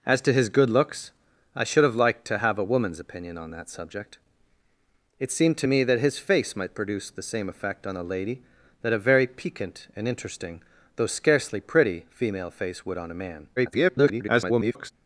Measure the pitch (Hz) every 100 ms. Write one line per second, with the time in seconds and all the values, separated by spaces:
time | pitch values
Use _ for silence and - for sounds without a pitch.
0 | - 127 - 127 113 127 131 113 147 -
1 | - _ _ _ _ 135 113 - 143 113
2 | 117 117 - 104 113 104 98 127 104 80
3 | - 90 87 85 80 82 85 - 82 101
4 | 104 - _ _ _ _ _ _ _ _
5 | _ _ 135 - 165 156 131 135 127 120
6 | 135 - - 185 - 104 92 - 101 101
7 | - - - 113 95 - 101 95 98 95
8 | 87 92 98 131 _ _ _ _ 117 113
9 | 107 135 127 - 185 - 92 - - -
10 | 113 120 - - 90 85 _ _ _ -
11 | 113 - - 143 - 104 - 160 120 85
12 | - _ 117 98 87 - 92 90 - 87
13 | 85 87 92 80 76 127 123 117 180 -
14 | 143 107 104 120 90 120 113 - - _